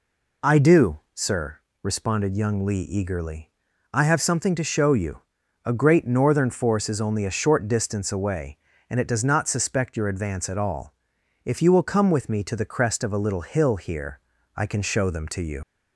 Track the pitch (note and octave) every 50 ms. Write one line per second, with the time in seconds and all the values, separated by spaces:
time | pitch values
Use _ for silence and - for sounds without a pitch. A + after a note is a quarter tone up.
0 | _ _ _ _ _ _ _ _ - C#3+ D3+ D3+ C3 D#3 F3+ E3+ B2 F2+ D2+ -
1 | _ _ _ - - - G#2+ F2 D2+ C#2 D2 _ _ _ _ _ - G#2 - -
2 | _ A2+ A2 G#2 G2+ G2 F#2+ G#2 G#2+ G#2+ G#2 G2 G2 G2+ G#2 F#2+ F2 C2 E2 G2+
3 | F#2+ F2 F#2 F2 E2 D#2+ D#2+ D#2+ D#2+ _ _ _ _ _ _ _ _ _ - B2+
4 | D3 D3+ E3 D3+ - - F3 E3 - G3 F3 D3+ D#3+ - - - D3 D3 C#3+ G#2+
5 | E2+ D2+ A#1+ - _ _ _ _ _ _ _ _ _ A#2 A#2+ A2 C3+ D3+ E3 E3+
6 | - A#2+ B2 B2+ C3+ D3 D3+ D3 C3+ A#2+ - - B2+ A#2 A2 G#2+ - - A2 G2+
7 | A2 G#2+ G#2+ G#2+ G2+ F#2+ - - - D3+ D#3 C#3 G#2 G#2 A#2 A2+ - - - G#2
8 | F#2+ - G#2 F#2+ G2 G2+ G2 E2 C#2 C#2 C#2+ _ _ _ _ _ _ _ A#2 B2
9 | A#2+ - B2 A2 A#2 C3+ C#3+ C3 - - - A#2+ - - - C3 B2+ - _ A2+
10 | G#2+ G2+ G2 F#2+ G#2 G2+ G2 F2+ - - F#2 G2+ G#2 G2+ D#2+ C2+ - - _ _
11 | _ _ _ _ _ _ _ _ _ - B2 - E3 F3 F3+ F#3 - - - G3+
12 | G3+ F#3+ E3 C3+ - - A2 G#2 G2+ - A#2+ G2+ G#2+ - - - B2 A2+ - -
13 | - G#2 G2+ G#2 G#2 G#2+ G2 F2 D#2+ - - D#3 D#3 C3+ A2 F2 - - E2+ D2+
14 | C#2 C#2+ C#2+ _ _ _ _ _ _ _ _ - G#2 - - G#2 G2+ - - A#2
15 | G2 F#2 D#2+ D#2+ D#2 D#2+ - G2 E2+ D#2 D2 C2+ C#2+ _ _ _ _ _ _